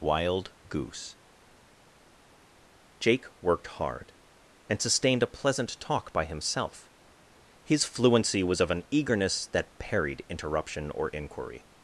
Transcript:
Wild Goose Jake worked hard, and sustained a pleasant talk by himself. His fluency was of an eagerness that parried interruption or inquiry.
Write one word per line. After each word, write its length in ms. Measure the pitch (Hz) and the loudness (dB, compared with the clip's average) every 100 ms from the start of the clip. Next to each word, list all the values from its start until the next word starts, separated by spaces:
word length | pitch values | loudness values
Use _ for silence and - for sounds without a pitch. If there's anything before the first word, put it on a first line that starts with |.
Wild 480 | 78 78 87 92 90 - - | 2 2 2 0 -4 -16 -6
Goose 480 | 80 64 - - - - _ - - - _ - _ - - - - - - - - - - | -6 -6 -10 -14 -18 -20 _ -20 -20 -20 _ -20 _ -20 -20 -20 -20 -20 -20 -20 -20 -20 0
Jake 240 | 117 127 - - | 2 2 0 -2
worked 260 | 87 85 - | 0 0 -2
hard, 460 | - 73 60 - - - - - - - | -6 -6 -6 -14 -20 -20 -20 -20 -20 -4
and 120 | 104 | -2
sustained 400 | - - 131 123 | 0 2 4 4
a 60 | 120 | 0
pleasant 500 | - 139 135 120 - | 0 0 0 -4 -8
talk 320 | - 143 - | -2 -2 0
by 100 | 87 | -2
himself. 680 | 78 78 - - 107 - - - - - - - - - - | -2 -4 -4 -4 -4 -8 -20 -20 -20 -20 -20 -20 -20 -20 0
His 180 | 151 | 0
fluency 580 | - - 123 117 107 104 | 0 4 6 6 4 0
was 200 | 90 90 | 2 2
of 100 | 87 | 2
an 140 | 87 - | 0 0
eagerness 540 | 147 139 107 95 - - | 0 2 2 2 -2 -2
that 300 | - - - | -2 -2 -12
parried 460 | - 107 76 69 - | -4 -2 -2 -4 -10
interruption 600 | 82 78 78 - - 76 | -8 -2 -2 -4 -8 -6
or 180 | - 78 | -4 -4
inquiry. 560 | 76 73 - 62 60 - - | -4 -8 -10 -10 -12 -18 -20